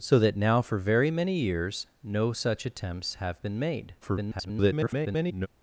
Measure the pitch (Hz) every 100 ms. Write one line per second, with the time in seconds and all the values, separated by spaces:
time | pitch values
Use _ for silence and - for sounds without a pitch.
0 | - 131 107 98 107 117 - 104 95 113
1 | 147 165 180 185 110 85 90 - - _
2 | 107 104 113 117 120 110 127 - 87 87
3 | 92 - 90 87 104 104 156 127 - -
4 | - 98 104 104 92 107 101 147 156 135
5 | 156 156 175 95 95 _